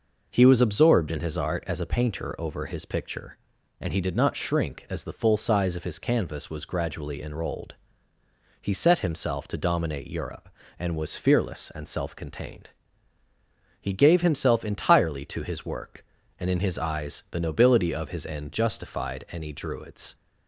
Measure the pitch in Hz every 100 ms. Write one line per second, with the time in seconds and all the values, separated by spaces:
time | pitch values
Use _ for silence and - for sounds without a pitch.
0 | _ _ _ - 127 123 120 107 160 110
1 | 78 80 80 82 76 85 - 82 85 -
2 | 123 - - - 80 78 76 82 - 85
3 | - - - - _ _ _ _ 87 87
4 | 90 90 143 - - 151 80 - - 90
5 | - - 110 107 - 104 95 87 90 -
6 | - 123 87 73 - 78 - 90 82 80
7 | 73 71 76 76 80 92 - - _ _
8 | _ _ _ _ _ _ - 98 170 175
9 | 92 80 82 71 - 78 87 85 82 73
10 | 62 80 65 - - _ - - 87 80
11 | 78 - - 117 64 - - 80 76 -
12 | 71 - 73 - 67 55 - _ _ _
13 | _ _ _ _ _ _ _ _ 98 95
14 | 143 170 170 151 131 117 101 104 - 160
15 | 82 71 69 85 78 80 - 65 57 -
16 | _ _ _ _ 92 90 98 82 80 76
17 | 73 - _ 87 82 76 127 120 87 76
18 | 80 85 82 76 73 - 82 - - -
19 | 65 65 - 87 78 73 82 69 - -
20 | - - _ _